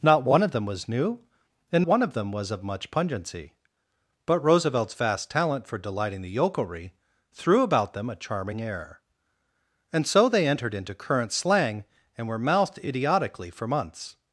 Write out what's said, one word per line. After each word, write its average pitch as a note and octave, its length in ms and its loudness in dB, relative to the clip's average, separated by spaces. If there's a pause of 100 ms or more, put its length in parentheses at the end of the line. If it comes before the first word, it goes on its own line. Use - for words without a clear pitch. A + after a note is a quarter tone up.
Not D3+ 200 6
one C3+ 180 6
of G3+ 100 0
them A2 140 -2
was G2+ 240 -6
new D#3+ 300 -2 (520)
and E3+ 140 4
one G#3+ 160 4
of G3+ 120 -2
them G2+ 180 -2
was G2+ 180 -4
of G2 140 -6
much G2 260 -6
pungency, G2+ 640 -4 (720)
but E3 140 2
Roosevelt's C#3+ 540 4
vast A2 360 -2
talent D3 380 -2
for A2 100 -8
delighting G2 440 -6
the F#2 140 -8
yokelry G2+ 560 -2 (400)
threw G#3 300 2
about C#3 320 2
them G#2+ 160 -6
a G#2+ 60 -10
charming G#2 440 -6
air, G2 420 -8 (920)
and D#3 160 0
so A3 200 6
they G3+ 200 2
entered A#2+ 260 0
into G2 200 -6
current B2 380 -2
slang C#3 520 0 (320)
and A#2 120 -6
were A2+ 120 -4
mouthed F3+ 440 0
idiotically C3 680 -2
for A2+ 180 -8
months. A#2+ 480 -6 (160)